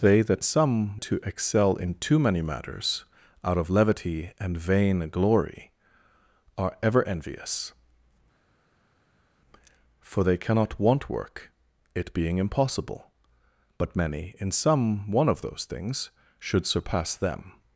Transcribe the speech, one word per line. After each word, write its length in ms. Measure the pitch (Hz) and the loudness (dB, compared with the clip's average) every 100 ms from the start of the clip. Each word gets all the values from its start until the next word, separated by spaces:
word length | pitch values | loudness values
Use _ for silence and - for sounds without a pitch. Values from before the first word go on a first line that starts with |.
They 220 | 101 104 | 8 6
that 200 | 107 95 | 4 0
some 600 | - 156 151 113 104 | 2 2 2 2 0
to 240 | 104 - - | -4 -4 -2
excel 500 | 98 - - 110 101 | -4 -6 0 4 4
in 200 | 95 90 | 2 -2
too 240 | 87 - 156 | -4 2 2
many 220 | 127 90 | 4 2
matters, 640 | 80 67 - 98 - - - _ _ _ | -2 -6 -10 -6 -6 -6 -10 _ _ _
out 140 | 90 87 | -2 0
of 120 | 82 | 2
levity 640 | 95 107 101 90 80 80 _ | 4 4 2 -2 -6 -8 _
and 180 | 95 85 | -6 -4
vain 520 | 82 98 101 92 78 | 0 2 4 2 -2
glory, 640 | 90 98 110 - - - _ _ _ _ _ _ _ _ - | 0 4 4 0 -10 -20 _ _ _ _ _ _ _ _ -4
are 200 | 92 - | -4 0
ever 240 | 110 123 | 2 2
envious. 680 | - 85 - - - - - _ _ _ _ _ _ _ _ _ _ _ _ _ _ _ _ _ _ - _ _ _ _ | 2 -4 -8 -12 -8 -8 -8 _ _ _ _ _ _ _ _ _ _ _ _ _ _ _ _ _ _ -20 _ _ _ _
For 240 | - - | -6 0
they 140 | 92 90 | 2 2
cannot 420 | - 110 107 - | 2 0 0 2
want 300 | 104 139 - | 2 2 -2
work; 420 | 57 - - - _ _ _ _ | -8 -8 -16 -20 _ _ _ _
it 200 | 90 - | -8 -6
being 240 | 90 82 90 | -2 0 0
impossible, 760 | 98 - 135 - - - - _ _ _ _ _ _ _ | 0 0 0 -2 -8 -14 -16 _ _ _ _ _ _ _
but 160 | 85 | -2
many, 420 | 90 80 73 87 - | 0 -2 -2 -8 -6
in 140 | 98 | -4
some 600 | - 151 151 113 104 101 | 0 2 2 2 -2 0
one 160 | 107 151 | 2 2
of 140 | 87 | 0
those 240 | - - - | -6 -10 -10
things, 460 | 65 98 135 - _ _ _ | -8 -6 -8 -10 _ _ _
should 260 | - 95 - | -2 0 0
surpass 480 | - - 107 - | -4 -2 -4 -4
them. 480 | - 95 - 92 - _ | -4 -4 -6 -14 -20 _